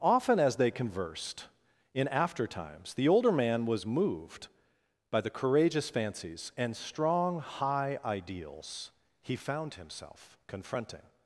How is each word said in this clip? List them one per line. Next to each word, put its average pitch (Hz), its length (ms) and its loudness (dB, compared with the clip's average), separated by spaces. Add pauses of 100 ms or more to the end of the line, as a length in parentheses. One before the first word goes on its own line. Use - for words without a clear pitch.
Often, 226 380 4
as 139 160 6
they 123 160 4
conversed 92 760 -6 (460)
in 135 140 2
after 139 400 0
times, 80 480 -10
the 131 120 4
older 226 240 6
man 117 360 2
was 110 180 0
moved 110 600 -2 (640)
by 110 100 2
the 110 80 -4
courageous 147 640 2
fancies 98 680 -4
and 120 180 -2
strong, 175 640 0
high 139 640 -2
ideals 87 880 -8 (300)
he 127 140 -4
found 147 400 -6
himself - 720 -16
confronting. 101 640 -8 (140)